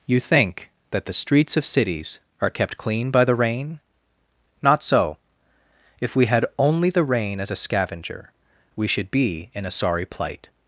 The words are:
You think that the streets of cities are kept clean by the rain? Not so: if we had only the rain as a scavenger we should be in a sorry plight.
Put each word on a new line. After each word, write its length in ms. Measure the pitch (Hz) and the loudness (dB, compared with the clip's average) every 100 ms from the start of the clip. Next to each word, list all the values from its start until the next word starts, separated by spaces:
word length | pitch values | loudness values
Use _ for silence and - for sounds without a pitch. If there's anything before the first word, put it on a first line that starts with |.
You 140 | - 127 | 2 0
think 520 | - 160 101 - - _ _ | 4 2 2 -4 -20 _ _
that 160 | 101 - | -6 -4
the 60 | |
streets 440 | - - 143 147 160 | -6 2 2 4 0
of 80 | |
cities 560 | - 139 98 80 78 - _ _ | 0 0 0 -2 -6 -10 _ _
are 100 | 101 | -4
kept 260 | - 98 - | 0 -4 -2
clean 340 | 110 110 127 | -4 -2 2
by 140 | 131 | 2
the 100 | 123 | 4
rain? 440 | 120 117 120 147 160 _ _ _ _ _ _ _ _ | 2 0 -2 -8 -12 _ _ _ _ _ _ _ _
Not 200 | 139 147 | 2 4
so: 360 | - 123 85 73 _ _ _ _ _ _ _ _ | 4 4 2 -6 _ _ _ _ _ _ _ _
if 140 | 123 | -2
we 120 | 131 117 | 2 2
had 200 | 117 117 - | 2 0 0
only 320 | 139 165 175 | 2 2 0
the 140 | 180 | 0
rain 380 | 143 123 104 98 | 0 -2 -2 -4
as 100 | 98 | -4
a 60 | 98 | -2
scavenger 720 | - 104 92 87 - - - _ _ _ _ - | 0 0 -2 -6 -10 -12 -14 _ _ _ _ -4
we 100 | 107 | -2
should 240 | - 95 | -2 -2
be 400 | 135 123 80 85 | 0 0 -2 -10
in 100 | 101 | -8
a 80 | 95 | -6
sorry 320 | - 95 85 | -2 0 0
plight. 460 | 87 - 78 - - _ | -4 -6 -6 -6 -18 _